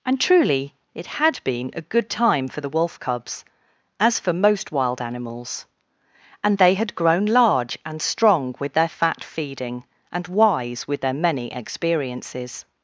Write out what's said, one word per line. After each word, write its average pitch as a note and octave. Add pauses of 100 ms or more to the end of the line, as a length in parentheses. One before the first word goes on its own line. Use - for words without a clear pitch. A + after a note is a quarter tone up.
And B3+
truly D#3 (180)
it F3
had -
been B2
a -
good A3+
time E3+
for C#3+
the C#3
wolf D#3+
cubs, - (540)
as A3+
for F3
most G3
wild B2+
animals; A#2+ (760)
and G#3
they F#3
had G#3
grown E3+
large G#3
and D#3
strong D3
with C#3
their E3
fat -
feeding, C3 (280)
and F3
wise E3
with C#3+
their C3
many C#3+
experiences. B2+ (180)